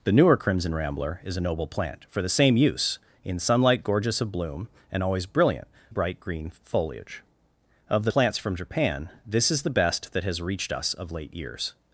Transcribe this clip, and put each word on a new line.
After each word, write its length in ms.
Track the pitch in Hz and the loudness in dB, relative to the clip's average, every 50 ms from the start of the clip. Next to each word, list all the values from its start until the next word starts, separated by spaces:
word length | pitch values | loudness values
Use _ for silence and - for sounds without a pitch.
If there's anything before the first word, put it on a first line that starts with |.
| _ | _
The 80 | 101 | 6
newer 240 | 101 123 170 180 139 | 6 8 8 8 6
Crimson 380 | - - 107 95 90 87 85 80 | 4 2 0 0 0 0 -2 -2
Rambler 480 | 80 78 73 71 71 71 73 87 - - | -2 -2 -4 -4 -4 -4 -6 -6 -8 -8
is 140 | 95 90 | -8 -4
a 40 | 92 | -2
noble 260 | 87 90 82 80 80 | -2 -2 -2 -2 -4
plant 400 | 73 - - 90 69 - - - _ | -4 -4 -4 -4 -4 -6 -12 -18 _
for 140 | - 104 90 | -6 -4 -2
the 60 | 92 | 0
same 280 | - - 139 135 120 | 2 4 4 6 6
use, 400 | 113 147 131 65 - - - - - _ _ _ _ _ | 6 4 2 2 0 -4 -4 -4 -8 _ _ _ _ _
in 140 | - 90 | -6 -6
sunlight 460 | 90 - - 117 123 127 127 127 - - | -2 2 2 4 4 6 4 2 2 0
gorgeous 360 | - 101 104 104 120 107 - | 0 0 0 0 -2 -2 -2
of 120 | 120 107 | -4 -4
bloom, 360 | 98 87 85 78 71 82 98 - _ - _ _ | -4 -6 -6 -4 -6 -8 -10 -12 _ -20 _ _
and 120 | - 95 92 | -4 -2 -2
always 240 | 92 95 95 90 | 0 -2 -2 -4
brilliant 400 | - - 147 175 139 82 58 - _ _ - - | -2 2 2 4 4 2 -2 -8 _ _ -20 -20
bright 320 | _ 110 104 87 90 92 | _ -4 -2 -2 -2 -4
green 320 | _ - 90 85 80 78 82 - _ _ | _ -8 -6 -6 -6 -6 -10 -12 _ _
foliage. 600 | - - 104 82 78 62 55 50 - - - _ _ _ _ _ _ _ _ _ _ _ _ _ _ | -2 0 0 0 -2 -6 -10 -12 -14 -16 -18 _ _ _ _ _ _ _ _ _ _ _ _ _ _
Of 160 | - 107 107 | 0 2 2
the 80 | 113 | 2
plants 300 | - 143 127 110 - - | 2 4 2 2 0 -2
from 180 | - 107 92 | -4 -4 -4
Japan, 540 | 82 90 - - 165 151 101 71 69 76 - - - _ | -4 -6 -6 -2 0 0 0 0 -4 -8 -10 -14 -18 _
this 260 | 110 104 117 120 - | -2 0 0 2 2
is 120 | 160 139 - | 0 0 -2
the 60 | 160 | 0
best 440 | 127 107 90 85 - - - - - | 2 2 2 2 0 -2 -8 -6 -6
that 100 | 95 85 | -4 -4
has 160 | 98 87 85 | -2 -4 -4
reached 320 | 85 87 98 - - - | -4 -4 -4 -4 -4 -6
us 220 | 76 65 - - - | -6 -4 -4 -6 -6
of 180 | - 92 78 | -6 -8 -8
late 220 | 82 82 78 - - | -8 -8 -10 -10 -10
years. 400 | 85 73 60 58 - - - _ _ _ _ | -10 -10 -10 -8 -8 -8 -10 _ _ _ _